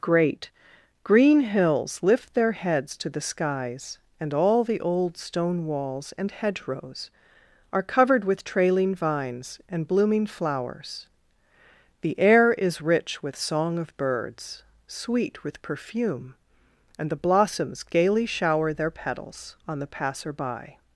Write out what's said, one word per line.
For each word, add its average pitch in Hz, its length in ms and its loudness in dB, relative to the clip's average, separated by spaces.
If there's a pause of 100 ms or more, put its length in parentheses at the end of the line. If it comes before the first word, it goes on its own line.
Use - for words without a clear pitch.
Great, 165 480 2 (540)
green 277 380 6
hills 180 600 2
lift 208 320 2
their 226 200 2
heads 160 440 -2
to - 120 -8
the 143 120 -6
skies, 135 800 -6 (200)
and 147 140 -4
all 202 300 4
the 220 180 -2
old 175 340 0
stone 175 500 -4
walls 139 520 -6
and 196 140 -4
hedgerows 139 800 -6 (600)
are 190 120 0
covered 254 420 4
with 190 180 0
trailing 190 520 2
vines 139 640 -4 (100)
and 165 180 -4
blooming 214 380 2
flowers. 143 840 -6 (920)
The 170 180 -4
air 233 340 8
is 175 280 -2
rich 165 400 0
with 143 140 -6
song 165 420 -2
of 165 180 -8
birds, 120 680 -4 (240)
sweet - 560 -4
with - 180 -8
perfume, 147 720 -6 (640)
and 156 140 -4
the 160 40 0
blossoms 175 680 0
gaily 196 420 2
shower 160 480 0
their 156 180 -4
petals - 640 -10 (120)
on 156 100 -6
the 143 100 -6
passer 139 460 -6
by. 127 440 -8 (180)